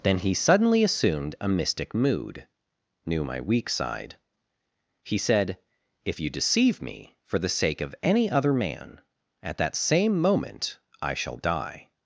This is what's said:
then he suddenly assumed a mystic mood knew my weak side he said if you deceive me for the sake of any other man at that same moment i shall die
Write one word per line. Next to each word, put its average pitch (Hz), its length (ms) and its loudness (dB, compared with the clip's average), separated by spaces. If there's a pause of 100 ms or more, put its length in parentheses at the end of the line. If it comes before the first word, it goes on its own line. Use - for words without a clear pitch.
then 95 160 4
he 95 140 2
suddenly 220 500 4
assumed 76 560 0
a - 80 -4
mystic 82 460 0
mood 107 540 -2 (580)
knew 80 180 0
my 64 160 -6
weak 110 300 -2
side 55 460 -6 (880)
he - 140 -2
said 101 400 2 (480)
if 92 140 -2
you 78 100 -2
deceive 214 520 0
me - 420 -12
for - 140 -4
the 87 120 0
sake 78 320 -2
of 71 200 -6
any 214 280 2
other 143 240 2
man 98 480 -4 (420)
at 80 140 -6
that 80 180 0
same 190 440 2
moment 160 600 0 (220)
i 69 120 -2
shall 64 240 -6
die 80 520 -4 (160)